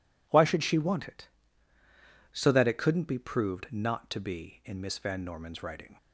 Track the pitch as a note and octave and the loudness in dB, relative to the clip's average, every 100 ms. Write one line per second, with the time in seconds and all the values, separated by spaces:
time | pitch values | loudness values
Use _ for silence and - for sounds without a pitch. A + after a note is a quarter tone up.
0 | _ _ _ D3 D#3+ E3+ - D#3+ D#3 F#3 | _ _ _ 6 6 2 2 0 0 -4
1 | - - - _ _ _ _ _ _ - | -6 -16 -20 _ _ _ _ _ _ -20
2 | - - _ - D3 C3 A#2 - - E3 | -20 -20 _ 0 4 6 4 4 0 0
3 | D#3 B2+ - B2 G2+ F#2 - G#2+ A2+ A#2 | -2 -6 -2 0 0 -2 -6 -4 -2 -4
4 | - A2 G2+ E2+ F2+ - - F#2+ F#2+ - | -6 -8 -6 -8 -10 -18 -12 -8 -8 -6
5 | G2+ F#2+ F2+ D#2+ E2 D#2+ E2 D#2 A#1 - | -6 -6 -8 -10 -12 -10 -10 -12 -18 -20
6 | _ | _